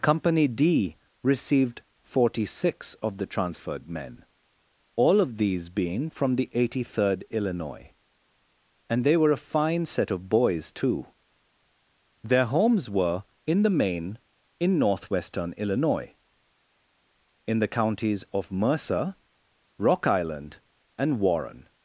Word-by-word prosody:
Company 160 0 +4
D 125 - +2 0.2
received 135 -1 +2 0.2
forty 120 -3 +1
six 100 - 0
of 110 -3 -3
the 100 -1 -4
transferred 90 -4 -5
men, 75 -8 -10 0.7
all 180 - +6
of 125 - -2
these 95 -5 -1
being 90 - -2
from 135 -5 -1
the 130 - -1
Eighty 120 +1 -1
third 100 -3 0
Illinois. 90 - -5 1.0
And 120 +1 +1
they 150 +5 +5
were 155 -2 +5
a 145 - -2
fine 160 +2 +1
set - - +1
of 95 -2 -4
boys, 100 -6 +2
too. - - -2 1.2
Their 125 +3 +4
homes 195 - +2
were, 95 -1 0 0.2
in 170 +6 +3
the 210 -4 +3
main, 95 - -1 0.4
in 175 -1 +2
northwestern 90 -3 -1
Illinois, 100 -2 -1 1.3
in 110 0 0
the 105 - +2
counties 110 -3 -1
of 95 -4 -3
Mercer, 145 - 0 0.6
Rock - - +3
Island, 75 -5 -2 0.4
and 135 -2 0
Warren. 90 -5 -1
110 Hz, 125 wpm, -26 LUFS, 95-145 Hz, 1.3 s, all